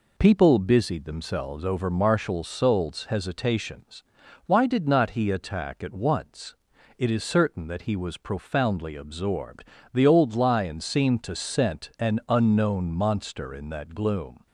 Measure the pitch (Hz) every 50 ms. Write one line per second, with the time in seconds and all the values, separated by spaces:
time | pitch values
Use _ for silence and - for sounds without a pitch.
0 | _ _ _ _ - 202 214 - 185 170 135 107 92 95 123 123 - - 90 80
1 | 71 76 78 82 - - 95 80 67 67 73 76 82 95 95 87 95 92 87 90
2 | 101 110 110 107 - - 95 85 80 - - - 127 127 117 98 82 76 - -
3 | - - 117 104 85 92 85 - - 120 117 107 - - - 62 _ _ - -
4 | _ _ _ _ - - - - _ - 180 220 254 247 254 233 160 139 139 131
5 | 117 - - 113 110 101 95 92 - - 101 90 76 69 69 _ - - - 90
6 | 107 147 156 95 - _ _ - - - - _ _ _ _ _ _ _ _ -
7 | 131 117 113 107 - - - 170 165 - _ - 82 78 87 90 - - 107 92
8 | 90 87 82 - _ - 104 87 - - - 139 127 113 98 85 80 80 76 71
9 | 71 76 76 82 95 101 95 76 64 60 58 - - - - - - - - 123
10 | 131 143 165 170 160 117 107 117 123 127 120 113 98 85 78 80 - - - 147
11 | 143 131 123 110 - - 87 - - - - - - 107 80 - - - _ -
12 | 117 113 107 110 - - 117 120 117 110 107 107 107 104 101 92 90 85 82 87
13 | 101 107 104 98 - - - - 73 65 67 71 73 76 78 76 76 82 82 101
14 | 104 104 104 92 73 64 60 - _ _